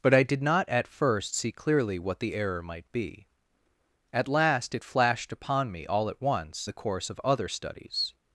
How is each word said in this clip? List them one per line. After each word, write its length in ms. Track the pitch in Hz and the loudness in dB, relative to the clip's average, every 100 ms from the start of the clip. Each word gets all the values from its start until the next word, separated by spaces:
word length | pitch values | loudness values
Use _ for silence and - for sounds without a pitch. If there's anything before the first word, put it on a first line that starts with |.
But 120 | 135 | 8
I 100 | 131 | 6
did 180 | 135 139 | 6 0
not 280 | 143 170 - | 2 0 2
at 200 | 123 - | -2 -2
first 460 | - 143 107 - | 0 2 2 -2
see 180 | - 117 | -4 -4
clearly 460 | - - 151 113 92 | -4 2 2 2 -2
what 220 | 92 92 | -4 -4
the 140 | 110 | -4
error 280 | 104 101 87 | -2 -2 -4
might 280 | 85 85 - | -6 -12 -6
be. 360 | 123 101 98 - _ _ _ _ _ _ _ _ | -6 -6 -10 -20 _ _ _ _ _ _ _ _
At 160 | 120 131 | -2 0
last 460 | 147 160 131 - | 2 4 2 -2
it 80 | 127 | -6
flashed 500 | - 131 120 117 - | 0 4 4 2 -6
upon 380 | - - 135 127 | -10 -2 -2 -2
me 160 | 85 - | -6 0
all 220 | 101 107 | 0 0
at 140 | - | -2
once 460 | 131 113 78 - - | 0 0 -4 -10 -10
the 80 | |
course 360 | - 110 92 - | -6 -4 -4 -6
of 100 | 95 | -4
other 240 | 131 131 90 | 0 0 0
studies. 680 | - - - - - - _ _ | -6 -8 -10 -8 -4 -4 _ _